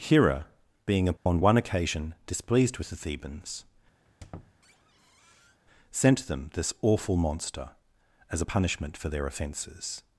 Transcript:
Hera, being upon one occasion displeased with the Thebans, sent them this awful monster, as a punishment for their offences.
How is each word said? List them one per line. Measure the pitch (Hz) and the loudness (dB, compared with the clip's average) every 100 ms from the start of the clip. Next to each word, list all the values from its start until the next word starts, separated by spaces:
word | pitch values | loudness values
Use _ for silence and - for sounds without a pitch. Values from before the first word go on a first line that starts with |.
| - | 6
Hera, | 156 95 67 - _ _ _ - | 6 6 2 -6 _ _ _ 0
being | 98 92 | 2 2
upon | 87 92 87 | 2 2 4
one | 95 117 | 6 4
occasion | - 92 87 80 78 - - | 2 -2 -2 -4 -8 -12 -10
displeased | - - 120 127 - | -10 0 2 2 -2
with | - | -10
the | - | -8
Thebans, | 82 71 69 73 - - - _ _ _ _ _ - - - _ _ _ _ _ _ _ _ _ _ _ _ _ _ | -8 -8 -8 -12 -14 -16 -16 _ _ _ _ _ -18 -18 -18 _ _ _ _ _ _ _ _ _ _ _ _ _ _
sent | - 131 135 - | 2 4 4 0
them | 69 71 | -6 -4
this | - - - | -4 -6 0
awful | 113 107 - 90 | 2 2 2 2
monster, | 80 76 - - 64 _ _ _ _ _ _ | 2 -2 -8 -10 -14 _ _ _ _ _ _
as | 85 | -6
a | |
punishment | 80 101 92 - 73 | -2 0 0 -2 -8
for | - 80 | -8 -6
their | 73 69 | -4 -6
offences. | - 73 76 - - - - _ | -6 -8 -8 -14 -12 -12 -14 _